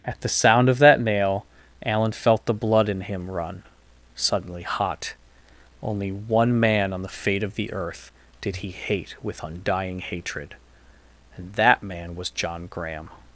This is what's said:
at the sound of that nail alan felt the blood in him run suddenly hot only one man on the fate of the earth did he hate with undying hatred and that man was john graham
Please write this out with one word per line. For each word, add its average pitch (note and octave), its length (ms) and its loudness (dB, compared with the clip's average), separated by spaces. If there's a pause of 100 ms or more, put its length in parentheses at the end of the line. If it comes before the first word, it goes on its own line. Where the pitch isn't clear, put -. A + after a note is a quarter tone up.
at - 160 -6
the A2+ 80 -4
sound B2 400 6
of B2+ 100 2
that C#3+ 200 10
nail G2+ 460 0 (400)
alan A2 260 2
felt A2+ 340 2
the A#2 80 0
blood A2 360 2
in F#2+ 120 -4
him F#2 280 -6
run F2 320 -6 (540)
suddenly F2 460 -4
hot - 520 -4 (680)
only G2+ 280 -4
one A2+ 500 2
man G#2+ 340 2
on F#2 80 -6
the F#2+ 60 -8
fate G2 360 -2
of G2 120 -6
the G#2 180 -4
earth F2 380 -8 (300)
did F#2+ 160 -4
he F#2 180 -10
hate - 480 -6
with G#2 200 -8
undying F#2 560 -4
hatred - 560 -10 (800)
and F2+ 180 -12
that A#2 280 4
man F2 320 -8
was F2+ 140 -8
john E2+ 400 -6
graham D#2+ 400 -8 (260)